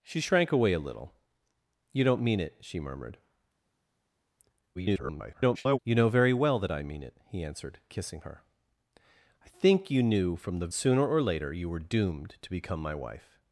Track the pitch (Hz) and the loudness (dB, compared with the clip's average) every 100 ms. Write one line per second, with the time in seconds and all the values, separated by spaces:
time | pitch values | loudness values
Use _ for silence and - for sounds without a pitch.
0 | - 165 - 180 170 135 113 85 71 55 | -6 -6 2 2 4 4 4 2 -4 -10
1 | 65 _ _ _ _ _ _ _ _ 135 | -16 _ _ _ _ _ _ _ _ 0
2 | 131 123 120 104 78 _ - 85 71 67 | 2 2 2 0 -2 _ -10 -8 -8 -10
3 | 58 - _ _ _ _ _ _ _ _ | -12 -16 _ _ _ _ _ _ _ _
4 | _ _ _ _ _ _ _ - 95 101 | _ _ _ _ _ _ _ -6 -2 -2
5 | - 73 50 - 123 117 - 139 117 117 | -2 -8 -12 0 0 0 0 0 2 4
6 | 113 123 127 123 147 123 92 76 71 73 | 6 6 4 4 2 0 -2 -4 -6 -10
7 | 65 _ _ 95 78 76 69 - _ - | -12 _ _ -8 -6 -8 -12 -14 _ -10
8 | 87 82 - - _ _ _ _ _ _ | -10 -12 -14 -18 _ _ _ _ _ _
9 | _ _ _ _ - _ 190 190 190 135 | _ _ _ _ -20 _ 4 4 2 2
10 | 117 104 90 82 - 87 87 - 135 127 | 4 4 2 -2 -6 -4 -4 -2 2 4
11 | 139 156 120 80 73 85 87 85 80 113 | 2 2 0 -2 -4 -6 -6 -6 -2 0
12 | 98 76 76 - - 90 - 80 78 76 | 0 -2 -10 -18 -8 -8 -6 -6 -6 -6
13 | 60 53 - _ _ | -8 -12 -18 _ _